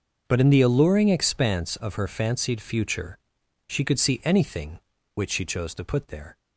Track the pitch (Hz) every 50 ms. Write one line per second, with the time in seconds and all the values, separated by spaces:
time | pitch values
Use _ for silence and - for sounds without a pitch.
0 | _ _ _ _ _ _ 127 120 131 143 139 135 127 123 123 127 151 175 196 208
1 | 208 208 185 151 - - - - 131 110 98 87 85 - - - - 104 - -
2 | 101 92 - - 110 110 123 - - - 120 107 - - 117 113 107 - - -
3 | 82 85 92 _ _ _ _ _ _ _ _ _ _ - - - 139 - 143 -
4 | - - 131 - - 151 180 202 160 - - 87 76 76 85 - _ _ _ _
5 | _ _ _ - 98 - - - 92 - - 92 85 82 - - 87 - - 143
6 | - _ - 76 76 78 - _ _ _ _